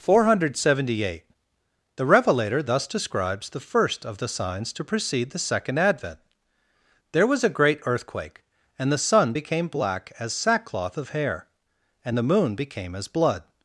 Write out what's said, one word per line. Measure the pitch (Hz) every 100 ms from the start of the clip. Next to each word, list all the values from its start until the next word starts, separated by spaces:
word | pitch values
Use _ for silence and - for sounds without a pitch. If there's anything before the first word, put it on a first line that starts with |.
(Four | - 208
hundred | 220 214 160 -
seventy | 156 139 131
eight) | 110 101 82 _ _ _ _ _ _ _
The | - 131
revelator | 208 247 131 104 131
thus | 139 131 -
describes | 220 - 107 92 101 -
the | 139
first | - 233 190 -
of | 123 101
the | 120
signs | - 92 95 113
to | -
precede | - 220 - 127 127
the | 180
second | - 110 - 135
advent: | 196 - 90 82 _ _ _ _ _ _ _ _ _
"There | 156 226
was | 277
a | 226
great | - 147 151
earthquake; | - 123 - 104 78 - _ _ _ -
and | 135
the | 143
sun | - 220 135
became | 117 147 160 170
black | 147 101 95 - -
as | 117
sackcloth | - 220 226 - 101 90 -
of | 131
hair, | 151 143 82 - _ _ _ _ _
and | 123
the | 120 120
moon | 202 147 101
became | - - 90
as | 92 -
blood." | 165 160 95 _ _